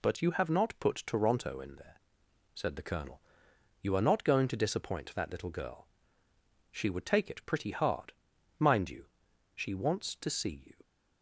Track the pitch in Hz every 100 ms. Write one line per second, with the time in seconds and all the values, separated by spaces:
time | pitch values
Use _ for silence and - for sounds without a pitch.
0 | 110 - 170 - 165 165 220 - - -
1 | - 110 107 123 - 67 67 69 - -
2 | _ _ _ _ _ - - 73 - 85
3 | 69 62 _ _ _ _ _ _ 101 95
4 | 117 214 - 135 131 113 107 - - 85
5 | - - 87 87 87 78 64 - - _
6 | _ _ _ _ _ _ _ - 104 90
7 | - 208 - - - - 107 - 147 78
8 | - _ _ _ _ _ 151 117 82 65
9 | - _ _ _ _ - - 95 127 190
10 | - - 151 - 101 69 - - - _
11 | _ _